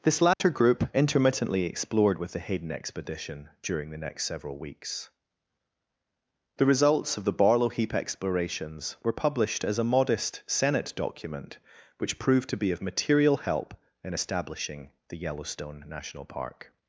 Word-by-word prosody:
This 155 0 +4
latter 180 +2 +6
group 120 -6 +4
intermittently 130 -9 +3
explored 105 +2 +2
with 85 +1 -7
the - - -5
Hayden 90 -3 -5
expedition 75 -1 -8
during 75 0 -4
the 75 - -10
next 80 - -4
several 70 - -6
weeks. 75 -2 -8 1.5
The 135 - +5
results 145 +1 +4
of 105 - -6
the - - +1
Barlow 120 +4 +5
Heap 115 -1 -2
explorations 85 -5 -3
were 115 - +1
published 125 -8 0
as 105 - -1
a 115 - +2
modest 120 -1 +2
Senate - - +2
Document 70 -4 -7 0.4
which - - -2
proved 130 0 +3
to - - -2
be 100 -3 +1
of 85 - -5
material 145 +10 +4
help - - -3 0.3
in - - -6
establishing 70 -2 -4 0.2
the 85 - -9
Yellowstone 75 -2 -7
National 75 -1 -10
Park. - - -10
100 Hz, 145 wpm, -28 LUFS, 80-130 Hz, 1.5 s, latter